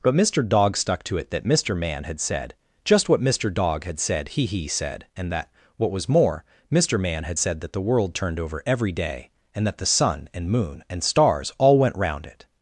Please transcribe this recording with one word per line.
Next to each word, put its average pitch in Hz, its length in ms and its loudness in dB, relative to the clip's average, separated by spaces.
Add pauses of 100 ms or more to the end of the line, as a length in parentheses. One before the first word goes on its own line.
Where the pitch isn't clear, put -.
But 127 120 4
Mister 175 260 4
Dog 101 360 4
stuck - 260 -4
to 98 140 -4
it - 120 -6
that - 160 -4
Mister 127 300 0
Man 80 300 -4
had 78 140 -8
said 69 360 -6 (280)
just 208 240 4
what 131 140 4
Mister 120 300 0
Dog 82 320 -2
had 82 160 -10
said 78 300 -4
he 139 180 -2
he 87 200 -4
said, - 380 -6 (100)
and 90 160 -6
that, 80 200 -6 (260)
what 110 140 0
was 95 180 -6
more, 120 340 2 (280)
Mister 160 260 2
Man 82 280 -2
had 85 140 -4
said 85 260 -2
that 82 100 -10
the 95 100 -4
world 101 320 0
turned 87 240 -2
over 78 260 -6
every 120 280 0
day, 76 400 -6 (240)
and 107 100 0
that 101 120 -2
the - 140 -2
sun 76 400 0
and 87 200 -4
moon 92 360 -2
and 90 140 -6
stars 101 560 2
all 135 220 6
went 127 180 2
round 80 280 -2
it. - 200 -20 (160)